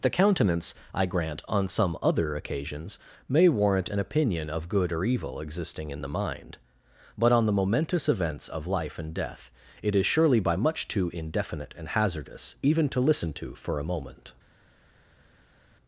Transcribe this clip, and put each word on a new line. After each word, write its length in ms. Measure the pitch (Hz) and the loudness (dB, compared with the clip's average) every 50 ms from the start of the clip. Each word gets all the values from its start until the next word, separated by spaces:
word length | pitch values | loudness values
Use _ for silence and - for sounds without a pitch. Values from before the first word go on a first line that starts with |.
The 80 | - 127 | 2 2
countenance, 640 | - - 190 208 196 - 123 95 85 85 - - - - - - - | 4 4 4 4 6 4 4 4 4 2 0 -4 -6 -6 -16 -8 -2
I 100 | - 98 | -2 -2
grant, 380 | 87 92 90 82 80 78 - - | 0 0 0 0 -2 -4 -8 -6
on 200 | - 110 101 98 | -2 0 0 0
some 300 | 95 - - 101 87 80 - | 0 2 2 2 0 0 0
other 340 | - 156 160 85 82 76 73 | 0 0 2 2 0 0 -2
occasions, 640 | 73 - - 76 69 71 76 73 76 85 104 - - - - - - _ - | -6 -4 -4 -6 -4 -4 -6 -8 -8 -8 -8 -10 -10 -10 -20 -20 -20 _ 0
may 200 | 131 151 185 175 | 2 4 6 6
warrant 400 | 139 104 104 101 98 95 90 - | 6 4 4 4 4 2 0 0
an 100 | 101 101 | -2 -2
opinion 500 | 98 - - 156 156 117 87 80 78 76 | -2 0 0 0 2 2 0 0 -2 -2
of 200 | 76 82 80 85 | -4 -4 -4 0
good 220 | 107 98 90 82 | 0 0 2 2
or 140 | 82 80 92 | 0 0 0
evil 340 | 117 127 107 80 69 64 67 | 0 0 -2 -2 -6 -6 -6
existing 520 | 78 76 76 85 82 - - - 78 76 | -8 -6 -6 -6 -6 -6 -6 -6 -6 -6
in 100 | 71 - | -6 -6
the 60 | 73 | -6
mind; 500 | 71 73 95 104 82 69 - - 62 - - _ _ _ _ _ _ _ _ - - _ - | -4 -2 -2 -2 -2 -4 -6 -10 -16 -18 -20 _ _ _ _ _ _ _ _ -20 -20 _ 2
but 120 | 113 117 | 4 6
on 140 | 120 120 113 | 6 6 4
the 80 | 107 101 | 4 4
momentous 560 | 101 95 95 107 135 165 - - 170 - - | 2 2 2 2 0 0 0 0 0 2 2
events 400 | 127 95 90 78 76 73 - - | 2 2 0 -2 -2 -4 -8 -6
of 160 | - 80 76 | -6 -6 -4
life 320 | 87 98 87 80 76 - | -2 -2 -2 -2 -4 -6
and 160 | - 82 80 80 | -8 -8 -6 -4
death, 380 | 92 82 64 - - - - _ _ - - - - - | -4 -6 -6 -8 -12 -20 -20 _ _ -20 -20 -18 -4 -2
it 120 | 104 95 | 2 2
is 120 | 98 95 | 2 2
surely 320 | - - 156 165 151 131 110 | 2 2 4 4 6 4 4
by 160 | 90 87 85 | 4 2 0
much 320 | 90 113 156 160 - - | 2 0 0 0 -2 -6
too 240 | - - 104 92 85 - | -2 0 0 0 0 -2
indefinite 600 | 82 80 78 85 104 95 - - 76 71 - - | -4 -6 -2 -2 -2 -2 -2 -6 -8 -8 -10 -10
and 120 | 80 80 76 | -12 -10 -2
hazardous 680 | - 110 107 98 82 80 69 - 60 - - - - _ - | 0 0 0 0 0 -4 -8 -10 -10 -8 -8 -8 -8 _ 0
even 260 | 139 156 160 156 131 | 2 2 2 0 0
to 100 | - 131 | 0 2
listen 320 | 127 143 156 - - 80 73 | 2 2 2 2 0 -2 -4
to 200 | - - 64 67 | -6 -8 -8 -10
for 240 | - - - 80 | -8 -6 -4 -4
a 80 | 73 73 | -4 -2
moment. 480 | 82 90 80 67 65 - - _ - - _ _ _ _ _ _ _ _ _ _ _ _ _ _ _ _ _ _ _ _ _ _ _ _ _ _ _ _ _ _ | -2 -4 -4 -4 -8 -14 -16 _ -20 -20 _ _ _ _ _ _ _ _ _ _ _ _ _ _ _ _ _ _ _ _ _ _ _ _ _ _ _ _ _ _